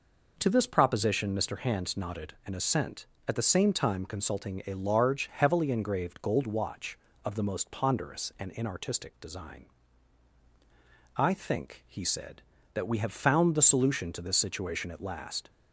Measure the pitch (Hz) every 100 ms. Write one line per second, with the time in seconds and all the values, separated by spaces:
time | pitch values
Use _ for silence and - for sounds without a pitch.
0 | _ _ _ _ 190 247 - - 135 110
1 | 107 98 101 98 - 98 127 101 90 -
2 | 87 85 78 - - 92 - 160 123 -
3 | - _ - 113 - 185 202 190 120 95
4 | 92 101 - 101 104 95 98 95 95 107
5 | 127 139 - - 143 175 147 117 101 95
6 | 87 - 104 120 123 107 104 - - -
7 | _ _ 120 101 101 95 - - 135 127
8 | 78 82 - - 95 - 113 90 - -
9 | - _ 80 87 78 - - _ _ _
10 | _ _ _ _ _ _ _ _ _ -
11 | _ - 147 196 - 98 65 - _ -
12 | 90 - 64 - _ _ _ - 95 113
13 | 110 - 143 151 175 156 147 131 135 139
14 | 87 - 90 90 98 - 90 82 87 82
15 | 95 82 67 - - _ _